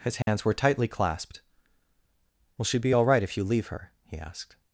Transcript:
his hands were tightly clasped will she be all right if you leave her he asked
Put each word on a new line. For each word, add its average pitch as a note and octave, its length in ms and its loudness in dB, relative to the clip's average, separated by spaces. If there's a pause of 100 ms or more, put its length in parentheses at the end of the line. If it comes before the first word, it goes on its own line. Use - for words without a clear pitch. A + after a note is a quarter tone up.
his A#2+ 140 -4
hands G#2+ 260 0
were G#2+ 100 2
tightly B2+ 340 2
clasped - 540 -4 (1160)
will A#2 80 -4
she B2+ 140 0
be B2+ 140 2
all A#2+ 120 6
right B2+ 180 4
if F#2+ 140 -6
you G2+ 80 -2
leave G#2+ 240 0
her - 240 -12 (100)
he - 160 -14
asked - 380 -14 (180)